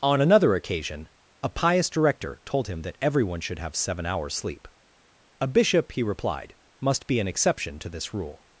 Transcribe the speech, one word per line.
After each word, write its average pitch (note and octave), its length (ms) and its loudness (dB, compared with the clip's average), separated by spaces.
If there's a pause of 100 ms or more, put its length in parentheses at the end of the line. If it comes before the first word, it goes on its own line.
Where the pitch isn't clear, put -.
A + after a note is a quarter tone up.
On C#3 160 4
another D#3 360 6
occasion D#2 540 -4 (340)
a - 60 -2
pious F3 380 2
director D3 560 0
told C3 240 -2
him E2+ 140 -6
that D#2 200 -8
everyone A#2+ 400 0
should E2+ 180 -8
have D#2 160 -8
seven F2 280 -4
hours E2 300 -4
sleep. - 340 -8 (720)
"A C3+ 80 0
Bishop," E3+ 440 2
he C3 100 -2
replied," G2 540 -4 (260)
must C3+ 240 0
be B2+ 140 2
an G2 80 0
exception F2 500 -2
to D#2+ 120 -10
this E2 220 -10
rule." D#2+ 320 -8 (160)